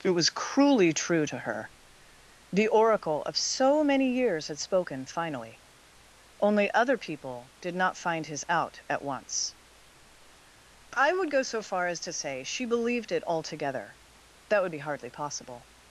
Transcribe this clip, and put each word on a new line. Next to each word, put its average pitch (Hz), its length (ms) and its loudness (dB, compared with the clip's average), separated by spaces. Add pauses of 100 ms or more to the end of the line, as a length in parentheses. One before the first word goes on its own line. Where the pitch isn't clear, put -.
It 190 60 2
was 170 220 2
cruelly 262 640 4
true 156 340 0
to 131 140 -6
her. 113 320 -6 (800)
The 214 160 4
oracle 214 540 4
of - 120 -6
so 285 480 2
many 269 300 2
years 226 340 0
had 151 100 -8
spoken 160 460 -2
finally. 131 580 -6 (800)
Only 208 340 4
other 247 220 4
people 127 640 -10
did 175 160 -6
not 185 220 0
find 165 280 -4
his 151 220 -10
out 160 400 0
at - 140 -2
once... - 540 -6 (1400)
I 277 180 4
would 370 180 0
go 277 120 2
so 226 200 -4
far 180 260 -2
as 170 140 -4
to 170 120 -8
say 135 300 -8
she - 200 -6
believed 233 480 -2
it 160 160 -2
altogether. 147 680 -4 (500)
That 208 140 4
would 180 100 -2
be 160 80 -8
hardly 139 320 -8
possible. 135 580 -10 (240)